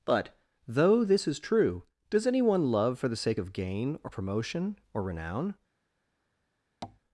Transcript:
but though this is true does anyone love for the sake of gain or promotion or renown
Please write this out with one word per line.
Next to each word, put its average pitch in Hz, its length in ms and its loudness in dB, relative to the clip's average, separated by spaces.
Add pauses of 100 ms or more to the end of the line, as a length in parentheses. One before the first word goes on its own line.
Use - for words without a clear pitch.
but 113 320 0 (320)
though 180 380 4
this 196 220 2
is 147 100 -4
true 113 460 0 (260)
does 214 160 0
anyone 220 460 2
love 117 260 2
for 139 100 -2
the 117 80 0
sake 110 240 -2
of 95 160 -6
gain 101 500 -4
or - 80 -12
promotion 113 680 -4 (160)
or 107 80 -4
renown 95 560 -6 (1600)